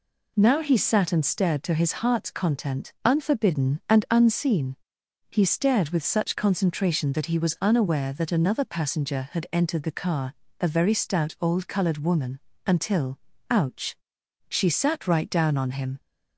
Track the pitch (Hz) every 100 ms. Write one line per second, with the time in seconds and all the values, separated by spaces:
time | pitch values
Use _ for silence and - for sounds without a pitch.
0 | _ _ _ - 214 294 302 240 - 214
1 | 180 165 147 - 185 147 - 160 170 -
2 | - - - - 170 143 143 131 - _
3 | 233 285 - 262 202 143 131 147 - 214
4 | - 233 233 - 285 190 131 131 _ _
5 | _ _ _ - 196 - 277 247 151 170
6 | - - - - 202 185 185 - 190 156
7 | 143 139 147 165 165 - 202 240 190 151
8 | 135 143 165 165 170 220 262 170 147 156
9 | 139 135 135 170 - 170 170 165 156 -
10 | 180 151 131 - - _ 170 160 180 220
11 | - 180 151 - 170 175 180 196 175 151
12 | 151 170 127 135 - - - 180 - 190
13 | 131 139 - - _ 226 135 - - -
14 | _ _ _ _ _ - 185 - 277 320
15 | - 165 - 175 156 139 131 135 131 135
16 | _ _ _